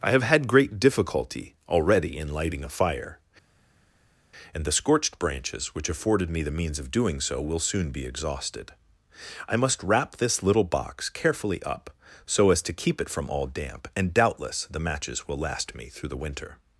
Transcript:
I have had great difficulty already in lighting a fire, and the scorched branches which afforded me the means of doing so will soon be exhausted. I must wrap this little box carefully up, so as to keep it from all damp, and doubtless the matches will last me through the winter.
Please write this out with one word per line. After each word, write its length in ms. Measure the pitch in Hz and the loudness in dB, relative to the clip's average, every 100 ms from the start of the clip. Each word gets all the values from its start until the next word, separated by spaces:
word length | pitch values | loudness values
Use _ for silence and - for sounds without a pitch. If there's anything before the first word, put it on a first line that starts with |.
I 60 | - | 4
have 140 | 131 | 4
had 240 | 120 156 131 | 6 4 6
great 320 | 131 139 104 | 6 6 4
difficulty 720 | 131 - 95 71 - - - _ - | 4 4 0 -2 -2 -8 -12 _ 0
already 480 | 85 80 104 76 73 | 2 6 4 2 -6
in 160 | 73 | -6
lighting 300 | 76 82 71 | -2 -2 -4
a 60 | 78 | -8
fire, 500 | - 90 65 - - _ _ _ _ _ _ _ _ _ _ _ - - | 0 0 0 -8 -16 _ _ _ _ _ _ _ _ _ _ _ -20 -10
and 100 | - | -4
the 80 | 78 | 0
scorched 480 | - - 151 - - | 0 4 4 2 -2
branches 560 | 82 67 64 - - 78 | -2 -2 -6 -8 -8 -6
which 140 | 76 | -4
afforded 400 | 80 110 104 87 | -2 2 2 2
me 120 | 82 | -2
the 100 | 73 | -2
means 280 | 78 82 73 | -2 -4 -4
of 100 | 65 | -2
doing 300 | 113 113 69 | 0 0 -2
so 220 | - 65 | -4 -4
will 180 | 76 82 | -2 -2
soon 320 | - 98 78 | -2 -2 -2
be 140 | 67 64 | -4 -8
exhausted. 680 | 65 78 69 - - - - _ _ _ - - - - | -6 -6 -6 -8 -10 -16 -20 _ _ _ -20 -18 -14 -2
I 120 | 110 | 2
must 260 | 131 - | 2 0
wrap 320 | 92 113 - - | 2 2 2 -2
this 260 | 117 - | -2 2
little 220 | 95 110 | 4 4
box 460 | 95 69 - - - | 2 0 -2 -8 -10
carefully 520 | - 165 - 107 87 | -2 -2 0 -4 -4
up, 260 | 71 - - _ - - - | -4 -8 -10 _ -20 -20 -4
so 240 | - 101 | 4 6
as 120 | 87 | 6
to 120 | - | 0
keep 280 | - 175 - | -2 -2 0
it 80 | - | -4
from 200 | - 69 | -4 -4
all 160 | 73 67 | -4 -4
damp, 440 | 67 69 - - | -6 -8 -10 -8
and 200 | - 92 | -2 2
doubtless 540 | 98 117 - 71 - - | 4 4 2 -8 -8 -8
the 80 | 78 | -4
matches 480 | 80 73 - 60 - | -4 -4 -6 -8 -6
will 100 | 71 | -6
last 380 | 76 65 - - | -4 -6 -8 -10
me 120 | 60 | -16
through 220 | - 71 | -12 -10
the 140 | 67 | -6
winter. 360 | 76 71 - - _ | -8 -8 -12 -18 _